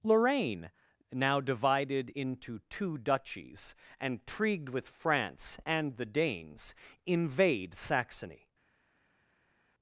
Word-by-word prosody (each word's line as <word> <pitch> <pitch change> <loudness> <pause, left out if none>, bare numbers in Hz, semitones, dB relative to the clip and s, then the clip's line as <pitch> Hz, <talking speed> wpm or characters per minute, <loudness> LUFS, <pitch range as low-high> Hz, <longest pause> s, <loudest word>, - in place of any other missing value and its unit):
Lorraine, 220 - +4 0.4
now 135 +2 +3
divided 135 0 +2
into 130 -5 -6
two 180 -7 -4
duchies, 135 - -3 0.3
and 130 -4 -4
trigued 205 -11 -1
with 130 -1 -4
France, - - 0
and 155 -5 0
the 125 - -5
Danes 105 - -2 0.3
invade 170 - +3
Saxony. - - -2
135 Hz, 90 wpm, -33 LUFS, 125-160 Hz, 0.4 s, Lorraine